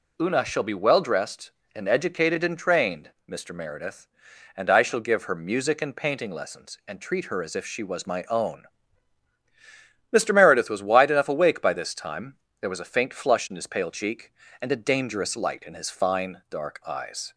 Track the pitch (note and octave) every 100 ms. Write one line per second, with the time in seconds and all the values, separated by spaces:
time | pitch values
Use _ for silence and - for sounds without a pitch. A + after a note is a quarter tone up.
0 | _ _ E3+ D#3 A#2+ - G#2+ G2 G#2+ F3
1 | C#3 F#2+ G#2+ - - _ _ - F#2+ B2+
2 | F3 F3 E3 E3 E3+ E3+ - E3+ A2 D#2+
3 | - _ - F2+ - F2 D#2+ D2+ F2+ -
4 | _ _ - - - - G2 G2 A#2+ B2+
5 | A2+ G#2+ - F2 E2 A#2+ C3+ D3+ D3 -
6 | D3+ C3+ A2 D#2 C#2+ - - - - G2
7 | - F#3 - G2 D#2+ G2 - - G2 F2+
8 | - F2+ - A2+ G2+ C#2+ - _ _ _
9 | _ _ _ _ _ _ - - _ _
10 | _ A3 G#3+ G3+ F#3 B2 A2 G#2 G2+ A#2
11 | C#3+ D3 C#3+ C#3+ F3 - F#2+ F2 E2 -
12 | E2 D2+ B2+ _ _ _ G#2 F2+ F2 B2+
13 | B2+ - C#3 A2+ - F2+ - G#2+ F2 -
14 | G#2 A2+ - _ - - B2+ A#2+ G#2+ C3+
15 | B2+ G#2 F2+ A#2+ F2 C#2 F2 E2+ - -
16 | F#2+ F#2 F#2 F2+ _ F2 D2 - - C2+
17 | A1 - -